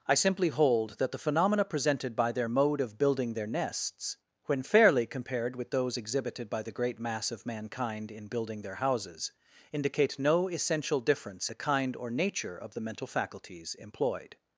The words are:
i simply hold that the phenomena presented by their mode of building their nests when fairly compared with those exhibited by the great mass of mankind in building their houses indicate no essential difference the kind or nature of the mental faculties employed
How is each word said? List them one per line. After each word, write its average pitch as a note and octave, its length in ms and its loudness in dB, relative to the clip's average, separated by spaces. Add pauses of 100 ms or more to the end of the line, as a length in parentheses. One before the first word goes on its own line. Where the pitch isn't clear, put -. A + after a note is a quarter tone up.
i C#3+ 80 4
simply F#3 340 2
hold B2 480 4
that C3 140 0
the C3 80 -8
phenomena F#3+ 440 2
presented C#3 520 0
by A#2+ 160 2
their A#2 180 0
mode C#3 320 2
of G#2+ 180 -4
building C3 360 2
their G#2+ 140 -2
nests - 680 -6 (300)
when C3+ 180 0
fairly E3 420 8
compared B2 500 -4
with A#2+ 160 -6
those B2+ 260 0
exhibited A#2 520 -4
by A2+ 120 -2
the A2 100 -8
great B2 260 -2
mass A2+ 340 -4
of G#2+ 140 -10
mankind G#2+ 640 -6
in G#2+ 180 -12
building A2 340 -4
their G2 140 -8
houses G#2 560 -2 (400)
indicate C#3+ 460 0
no E3 300 4
essential D#3 520 -2
difference A#2 500 0
the A2+ 60 -8
kind C3+ 420 0
or A#2+ 140 -8
nature B2 460 -4
of G2+ 180 -12
the A#2 60 -6
mental A2 260 -6
faculties F#2+ 680 -6
employed G#2+ 600 -4 (220)